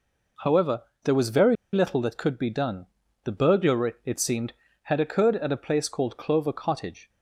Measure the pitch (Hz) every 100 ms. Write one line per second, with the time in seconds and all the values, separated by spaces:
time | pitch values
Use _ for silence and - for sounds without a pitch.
0 | _ _ _ - 143 165 165 113 _ _
1 | - 135 113 120 214 240 _ 196 180 131
2 | 117 - 156 127 123 113 139 92 90 _
3 | _ _ - 101 139 190 170 120 120 -
4 | - 117 - 117 120 _ _ _ - 147
5 | 151 - 226 214 143 139 - 151 143 -
6 | 127 - - 156 147 - - 156 90 85
7 | - _